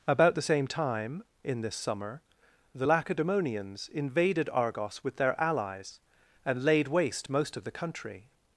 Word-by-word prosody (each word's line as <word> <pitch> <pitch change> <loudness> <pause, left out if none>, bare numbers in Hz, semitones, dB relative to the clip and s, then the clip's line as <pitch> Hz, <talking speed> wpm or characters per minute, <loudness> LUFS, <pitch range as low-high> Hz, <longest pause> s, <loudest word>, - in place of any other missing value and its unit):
About 165 +4 +7
the 155 - -2
same 145 -4 +3
time 135 - -3 0.2
in 130 -5 -3
this 110 -4 -4
summer, 105 +1 -5 0.5
the 130 0 -2
Lacedaemonians 155 - +1
invaded 160 +3 +1
Argos 110 -4 -2
with 135 - -4
their 130 0 +2
allies, 100 -12 -2 0.5
and 130 -1 -1
laid 155 -2 +5
waste 170 -2 0
most 140 +2 0
of - - -9
the - - -8
country. 115 - -8
140 Hz, 145 wpm, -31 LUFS, 110-160 Hz, 0.5 s, About